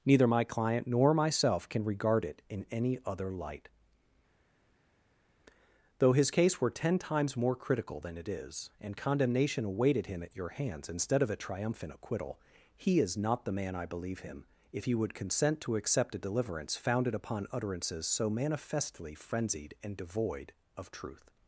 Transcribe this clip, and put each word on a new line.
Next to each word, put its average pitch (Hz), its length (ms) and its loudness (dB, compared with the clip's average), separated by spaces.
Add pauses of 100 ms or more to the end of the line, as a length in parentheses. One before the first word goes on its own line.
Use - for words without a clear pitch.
Neither 135 240 8
my 117 160 4
client 117 440 0
nor 123 260 6
myself 151 560 2
can 107 160 -2
regard 110 400 2
it - 240 -8
in 98 220 -6
any 123 340 -2
other 95 260 -4
light. 78 380 -8 (2250)
Though 127 140 8
his 139 180 4
case 175 300 4
were 123 100 2
ten 170 260 0
times 147 380 0
more 123 220 2
critical 113 420 -2
than 82 180 -8
it 85 120 -8
is, 71 500 -8
and 101 160 -8
condemnation 135 720 2
awaited 107 420 2
him 87 160 -6
at - 120 -14
your 90 140 -6
hands 98 400 -6
instead 87 320 2
of 120 80 2
a 101 60 -2
triumphant 98 580 -6
acquittal, 80 460 -6 (340)
he 180 280 2
is 92 160 0
not 110 280 0
the 101 60 -2
man 95 240 -2
I 87 100 -4
believe 87 360 -6
him, 73 240 -12 (260)
if - 140 -4
he 123 100 2
would 110 200 0
consent 147 460 0
to 117 140 -2
accept 120 400 0
a 98 40 -6
deliverance 98 580 -2
founded 123 380 0
upon 104 360 -4
utterances 92 560 -4
so 110 220 0
manifestly 135 840 -4
frenzied 87 720 -4
and 101 140 -8
devoid 90 560 -4 (240)
of 80 120 -12
truth. - 420 -14 (180)